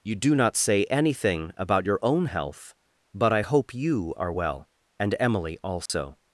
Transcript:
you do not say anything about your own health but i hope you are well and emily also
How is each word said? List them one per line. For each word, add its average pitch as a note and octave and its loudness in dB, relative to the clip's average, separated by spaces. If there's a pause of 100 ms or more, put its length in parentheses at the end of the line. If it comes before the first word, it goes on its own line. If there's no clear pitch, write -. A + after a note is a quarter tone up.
you G#2+ -4
do C3 2
not B2 4
say G2+ 4
anything A2 0
about F#2+ 0
your G2+ 0
own D#3 2
health D#2+ -6 (400)
but A2 2
i G#2+ 2
hope C3+ 2
you A#2+ -2
are F2 -4
well D#2+ -4 (320)
and G2+ 0
emily F#2+ 0
also E2 -6 (160)